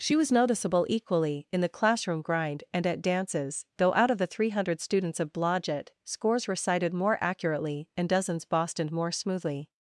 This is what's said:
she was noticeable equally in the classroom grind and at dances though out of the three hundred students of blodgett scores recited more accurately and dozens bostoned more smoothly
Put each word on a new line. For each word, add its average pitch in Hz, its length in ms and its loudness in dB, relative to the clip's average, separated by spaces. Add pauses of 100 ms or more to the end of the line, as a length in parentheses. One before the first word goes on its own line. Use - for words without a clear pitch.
she - 140 0
was 302 160 4
noticeable 226 580 4
equally 160 600 0
in 180 100 0
the 175 80 0
classroom 196 540 0
grind 156 400 -2 (100)
and 180 140 0
at 170 160 -2
dances 180 640 -2 (100)
though 185 160 4
out 240 160 4
of 240 80 0
the 196 80 2
three 220 240 -2
hundred 185 320 -2
students 190 380 0
of 156 120 -2
blodgett 170 600 -2 (120)
scores 233 440 0
recited 180 440 0
more 185 300 0
accurately 156 760 -2
and 180 140 0
dozens 185 340 0
bostoned 165 480 0
more 165 200 -2
smoothly 165 580 -4 (160)